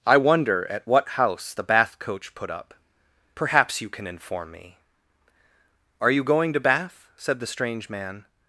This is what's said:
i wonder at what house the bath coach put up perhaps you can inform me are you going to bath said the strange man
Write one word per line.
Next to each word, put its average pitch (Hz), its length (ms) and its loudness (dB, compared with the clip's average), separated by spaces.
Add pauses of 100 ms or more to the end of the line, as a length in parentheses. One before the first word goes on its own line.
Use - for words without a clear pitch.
i 127 100 8
wonder 135 520 2
at - 180 -8
what 127 220 2
house 110 440 -2
the - 120 -8
bath 110 360 2
coach - 360 -10
put 92 160 -10
up - 240 -12 (600)
perhaps 143 460 2
you 110 80 -10
can 101 180 -12
inform 87 440 -10
me 90 280 -20 (1200)
are 117 100 4
you 139 120 2
going 156 300 2
to 143 80 0
bath 139 560 0
said 131 220 -4
the 120 80 -8
strange 117 420 -6
man 98 360 -10 (240)